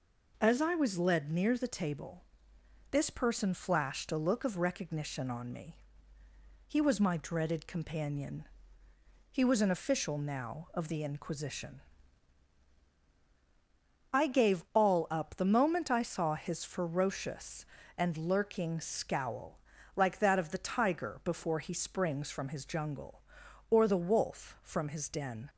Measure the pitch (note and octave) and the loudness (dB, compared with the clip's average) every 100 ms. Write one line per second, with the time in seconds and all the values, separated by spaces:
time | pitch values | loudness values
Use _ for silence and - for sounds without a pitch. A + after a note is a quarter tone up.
0 | _ _ _ - A3 B3 D#4+ F4 C4+ F3 | _ _ _ 2 4 4 2 2 0 2
1 | F3+ E3+ C#3+ E3 G3+ B3 B3 - D#3 D3 | 2 2 0 0 0 0 -4 -4 -4 -4
2 | - F3+ - - - - _ - - C#4 | -10 -16 -20 -20 -20 -20 _ -20 -2 0
3 | D#4+ - A#3+ A3+ G3 F3+ - E3+ C3+ - | 0 0 -2 0 -2 -2 0 0 0 -6
4 | - D#3 D#3 A#3 C4+ F#3+ F3+ - F3 D#3 | -4 0 0 0 -2 0 -2 -2 -6 -6
5 | D3 - B2+ A#2+ A#2+ A#2+ G#2 - - - | -6 -6 -4 -4 -8 -10 -12 -18 -20 -20
6 | - - - - - - - D4 D4 G3+ | -20 -20 -20 -20 -20 -20 -2 2 4 4
7 | G3+ E3+ - E3 D#3+ E3 - E3+ D#3 D#3 | 4 2 -2 -2 0 -2 -2 -6 -4 -4
8 | D3 C#3+ C3+ C#3+ D3+ - - - - _ | -2 -2 -4 -8 -12 -18 -20 -20 -20 _
9 | - - _ - B3+ A#3+ G3+ F3 - C4+ | -20 -20 _ 2 4 4 4 2 0 0
10 | - D3 D3 C3+ A#2 C#3 E3 F3+ D#3+ D#3 | 0 -2 -2 -4 -6 -8 -6 -6 -4 -4
11 | D3+ C#3+ - C#3+ D3 - - C3 - - | -4 -6 -6 -6 -6 -8 -12 -14 -20 -20
12 | - _ _ _ _ _ _ _ _ _ | -20 _ _ _ _ _ _ _ _ _
13 | _ _ _ _ _ _ _ _ _ _ | _ _ _ _ _ _ _ _ _ _
14 | _ C#4+ D4+ B3+ A3 F#3 - A3 G#3+ F3 | _ 2 4 6 6 4 2 4 6 4
15 | D#3+ D#3+ - - F#3+ A3+ D4+ F4 D#4 A#3 | 2 -2 -4 0 4 6 6 2 0 0
16 | A#3 - D#3+ D3+ - E3 - - F3 E3+ | 0 -2 0 0 -4 -6 -6 -6 -2 2
17 | G3 - - - - - - - - - | 0 0 -8 -8 -14 -16 -18 -20 -18 -2
18 | F3 D#3+ E3 F#3+ G3+ - E3 E3 - - | -2 0 2 2 0 -4 -4 -4 -6 -8
19 | - D3+ B2+ A2+ - - _ - - - | -4 -2 -2 -6 -10 -16 _ -20 -8 2
20 | F#3 - G#3 F#3+ D#3+ F#3 - - G#3+ E3 | 2 4 4 4 2 -6 -4 0 2 0
21 | A#2 - - E3 E3 D#3+ - F3 - - | -6 -4 -4 -2 -2 -2 -2 -6 -6 -2
22 | F3 C#3+ D3 - C3+ D3 - E3 D3+ C#3 | 0 0 -6 -6 -6 -6 -4 -4 -4 -6
23 | C3+ - _ - - - - A3+ A3 F#3+ | -10 -16 _ -20 -20 -20 2 4 6 2
24 | E3+ A3 C#3+ - - - - F3+ D3+ D3+ | 4 2 2 -6 -18 -20 -6 -4 -2 -6
25 | - D#3 C3+ A2 C#3 | -6 -6 -6 -8 -10